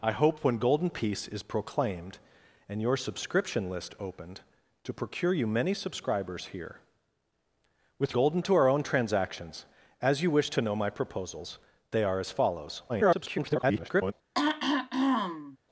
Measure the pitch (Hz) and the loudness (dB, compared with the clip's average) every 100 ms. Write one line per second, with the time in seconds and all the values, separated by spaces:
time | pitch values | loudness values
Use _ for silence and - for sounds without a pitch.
0 | 113 101 151 160 139 113 123 151 170 - | 0 4 2 4 2 4 4 4 0 0
1 | 107 98 - 104 - 110 - - 120 90 | -2 -2 -6 -10 -4 -4 -2 0 0 -2
2 | 90 - _ - _ _ - 104 113 135 | -10 -14 _ -20 _ _ -8 -2 0 0
3 | - 95 - 180 196 117 92 90 - - | -2 -8 -2 -2 0 -4 -2 -6 -8 -10
4 | 98 - 87 95 _ _ _ _ - - | -10 -8 -14 -14 _ _ _ _ -10 -6
5 | 117 - 175 180 110 113 156 202 180 - | -6 -2 0 2 2 2 2 -2 -6 -6
6 | - 104 92 90 - 95 85 - _ _ | 0 0 -2 -8 -8 -10 -10 -14 _ _
7 | _ _ _ _ _ _ _ _ _ _ | _ _ _ _ _ _ _ _ _ _
8 | 139 120 143 175 170 185 131 143 143 139 | 0 4 4 2 2 6 6 4 2 0
9 | 113 101 92 - 82 - - _ _ _ | 2 0 0 -6 -12 -14 -18 _ _ _
10 | 127 143 175 147 139 - 113 104 104 - | 0 2 4 2 2 0 0 0 -2 -2
11 | 131 101 90 78 85 - _ _ _ 113 | -6 -4 -8 -10 -12 -16 _ _ _ 0
12 | 101 95 92 - 113 85 73 - - 113 | 2 0 -2 2 2 2 -8 -12 -4 4
13 | 185 135 - - 143 151 135 - - - | 4 4 0 -6 -2 2 2 0 0 0
14 | - - _ - 294 302 269 285 254 262 | 0 -6 _ 0 0 0 0 0 0 0
15 | 269 240 190 160 143 269 _ | 2 2 -2 -6 -12 -18 _